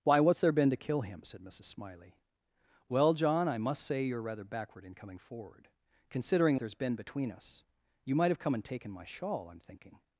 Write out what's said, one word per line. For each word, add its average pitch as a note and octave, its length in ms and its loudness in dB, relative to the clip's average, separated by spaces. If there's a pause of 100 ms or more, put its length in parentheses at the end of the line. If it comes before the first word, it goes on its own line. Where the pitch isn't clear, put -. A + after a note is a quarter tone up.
"Why, D3 160 6
what's E3 220 6
there E3+ 100 6
been C#3+ 200 6
to C3 60 0
kill D3 240 -2
him?" G2 220 -10
said - 180 -14
Missus F#2 260 -16
Smiley. F2+ 500 -14 (720)
"Well, C#3+ 240 6
John, D#3+ 340 2
I B2 120 0
must C3 240 -2
say C3+ 200 -2
you're B2 180 -4
rather A2 220 -8
backward G#2 400 -10
in F#2+ 120 -14
coming F#2+ 240 -14
forward, - 500 -16 (400)
considering D#3 500 2
there's A2+ 160 -6
been B2+ 200 -2
between B2 340 -6
us. - 360 -14 (400)
You C3+ 100 0
might F3 160 4
have E3 80 0
come D3 160 0
and A2 80 -4
taken A2+ 300 -10
my F2 100 -12
shawl, C#3 460 -8
I'm E2+ 100 -18
thinking." F2 400 -20 (200)